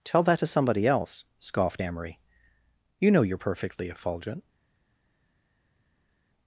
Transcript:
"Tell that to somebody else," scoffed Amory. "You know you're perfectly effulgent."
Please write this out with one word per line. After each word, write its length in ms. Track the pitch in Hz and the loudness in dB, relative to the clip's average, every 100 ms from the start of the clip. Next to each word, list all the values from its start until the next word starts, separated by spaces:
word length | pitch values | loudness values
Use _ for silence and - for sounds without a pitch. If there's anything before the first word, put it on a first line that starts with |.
"Tell 200 | - 170 | 2 2
that 160 | 175 170 | 4 2
to 100 | 156 | 2
somebody 400 | 151 127 104 113 | 2 2 2 2
else," 380 | 135 85 - - _ | 2 -2 -6 -8 _
scoffed 420 | - - 90 - | -4 0 0 -2
Amory. 380 | 92 85 82 80 _ _ _ _ _ _ _ _ | -8 -6 -10 -14 _ _ _ _ _ _ _ _
"You 120 | 196 | 4
know 120 | 190 | 4
you're 160 | 101 92 | 4 0
perfectly 500 | 104 87 95 - 90 | -4 -4 -6 -6 -10
effulgent." 540 | 87 90 85 95 151 _ _ _ _ _ _ _ _ _ _ _ _ _ _ _ _ _ _ _ _ | -6 -6 -4 -8 -10 _ _ _ _ _ _ _ _ _ _ _ _ _ _ _ _ _ _ _ _